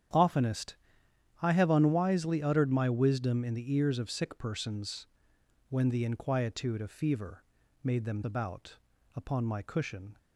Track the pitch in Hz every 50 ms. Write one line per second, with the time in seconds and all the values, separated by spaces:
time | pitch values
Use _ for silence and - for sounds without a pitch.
0 | _ _ - 156 180 170 - 147 123 113 107 - - - - _ _ _ _ _
1 | _ _ _ _ _ _ _ _ - 170 170 185 185 160 160 151 151 151 156 170
2 | 180 190 190 180 160 160 165 156 147 147 147 156 147 135 131 131 131 127 120 117
3 | 131 139 135 131 127 127 120 120 120 120 113 117 120 131 139 143 147 147 131 120
4 | 117 - - - 170 - - _ - 117 104 - - 117 107 104 101 - - -
5 | - _ _ _ _ _ _ _ _ _ _ _ _ _ 131 131 131 127 120 120
6 | 120 117 117 - - - 135 131 123 113 - - - 123 113 107 107 104 - -
7 | 156 156 143 107 104 90 95 - _ _ _ _ _ _ _ _ - 131 123 123
8 | 110 113 107 104 107 120 104 120 113 92 90 - _ - - _ _ _ _ _
9 | _ _ _ 120 - - 143 127 117 113 110 101 98 - - 165 147 - - 92
10 | 95 104 107 _ _ _ _